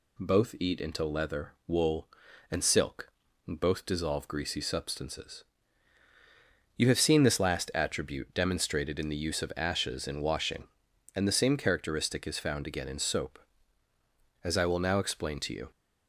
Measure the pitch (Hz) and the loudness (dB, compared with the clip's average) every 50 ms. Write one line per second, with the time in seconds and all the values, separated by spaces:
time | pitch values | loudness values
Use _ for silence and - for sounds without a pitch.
0 | _ _ _ - 98 90 95 101 117 - - - 90 90 90 - - 80 76 - | _ _ _ -10 0 4 4 4 4 2 -2 -2 0 0 0 -2 -4 -6 -2 -2
1 | 82 76 76 76 78 78 78 73 78 - - _ _ - 82 85 82 80 78 80 | -2 0 0 -2 -2 -2 -2 -6 -6 -8 -14 _ _ 0 2 4 4 4 2 0
2 | - _ - - - - - - - _ - 90 - - - 107 - - - - | -4 _ -20 -20 -20 -20 -20 -20 -10 _ -4 0 2 4 4 4 4 2 -2 -14
3 | - _ _ _ _ _ _ _ _ - 90 76 - 90 95 - - - 98 85 | -18 _ _ _ _ _ _ _ _ -8 -4 0 2 2 2 2 0 -2 -2 0
4 | 85 78 73 71 - - - 73 71 - - 76 - - - 78 - - - - | 0 -2 -2 -2 -4 -4 -6 -4 -4 -4 -6 -4 -4 -2 -4 -4 -4 -6 -8 -8
5 | 69 69 - - - - - - - _ _ _ _ _ _ _ _ _ _ _ | -8 -10 -10 -14 -14 -16 -18 -20 -20 _ _ _ _ _ _ _ _ _ _ _
6 | _ _ _ - - - - - _ _ _ _ _ _ _ - 120 127 123 - | _ _ _ -20 -20 -20 -20 -20 _ _ _ _ _ _ _ 2 4 4 4 4
7 | - - 156 151 139 117 - - 98 92 87 90 - - - 80 78 78 - - | 6 6 8 8 8 6 6 4 2 2 2 0 -2 -4 -2 -2 -2 -2 -2 -6
8 | 78 71 71 67 - - _ - 90 92 90 85 - - - 73 71 71 76 78 | -6 -6 -6 -8 -8 -4 _ 0 0 2 2 0 -2 -2 -2 -2 -2 -2 -4 -4
9 | 78 76 73 73 76 78 76 - - - - - 78 85 85 - - 65 64 64 | -4 -4 -4 -2 -2 -4 -2 -4 -6 -6 -4 -4 -2 -2 -2 -2 -2 -4 -6 -6
10 | - 69 71 71 73 78 78 76 - - - - - _ _ _ _ _ _ _ | -6 -8 -6 -2 0 0 0 0 -2 -4 -6 -8 -12 _ _ _ _ _ _ _
11 | _ - _ 95 98 98 - - 123 131 147 139 - 101 90 82 - 85 78 76 | _ -8 _ 0 2 2 4 4 4 2 2 2 2 2 0 2 -2 -4 -2 -2
12 | - - - 76 - 80 76 - - 85 73 73 71 76 76 73 65 67 67 73 | -2 -4 -4 -6 -6 -6 -8 -4 -4 -4 -4 -4 -6 -6 -6 -6 -8 -6 -6 -4
13 | - - - 90 65 - _ - _ _ _ _ _ _ _ _ _ _ _ _ | -4 0 0 -2 -2 -2 _ -20 _ _ _ _ _ _ _ _ _ _ _ _
14 | _ _ _ _ _ _ _ _ - 90 85 92 87 87 87 87 90 92 95 101 | _ _ _ _ _ _ _ _ -4 0 0 2 2 2 2 2 2 2 2 2
15 | 98 - - _ 87 76 76 71 - - 55 50 60 - _ _ _ _ _ _ | 0 -2 -6 _ -6 -6 -4 -6 -6 -8 -8 -10 -10 -12 _ _ _ _ _ _
16 | _ | _